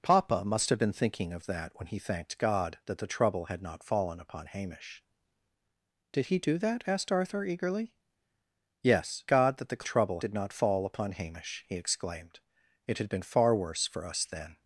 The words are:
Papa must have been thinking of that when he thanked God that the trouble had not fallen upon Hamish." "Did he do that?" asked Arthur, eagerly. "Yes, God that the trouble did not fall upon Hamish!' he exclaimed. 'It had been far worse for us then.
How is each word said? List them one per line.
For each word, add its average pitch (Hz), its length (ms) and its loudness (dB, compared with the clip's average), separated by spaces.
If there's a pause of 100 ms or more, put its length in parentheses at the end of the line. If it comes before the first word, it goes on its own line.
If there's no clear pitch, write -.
Papa 170 420 4
must 107 280 0
have 113 80 4
been 107 140 2
thinking 98 380 -2
of 85 140 -8
that 85 300 -6
when 90 120 -10
he 104 120 -6
thanked 87 400 -6
God 95 460 0
that 98 120 -6
the 104 100 -6
trouble 95 380 0
had 87 160 -6
not 82 220 -10
fallen 90 360 -2
upon 80 280 -12
Hamish." - 560 -10 (1080)
"Did 131 160 0
he 185 120 2
do 160 180 2
that?" 226 300 -2
asked 190 240 0
Arthur, 196 340 0
eagerly. 185 500 -4 (880)
"Yes, - 460 2
God 131 320 6
that 123 100 -10
the - 140 -6
trouble 95 380 2
did 104 120 -2
not 101 220 -4
fall 98 320 2
upon 101 260 -4
Hamish!' 85 560 -10
he 95 80 -4
exclaimed. 85 640 -6 (480)
'It 113 100 -2
had 107 120 -4
been 95 120 -2
far 117 320 4
worse 87 320 0
for 85 200 -8
us - 180 -6
then. 80 320 -10 (100)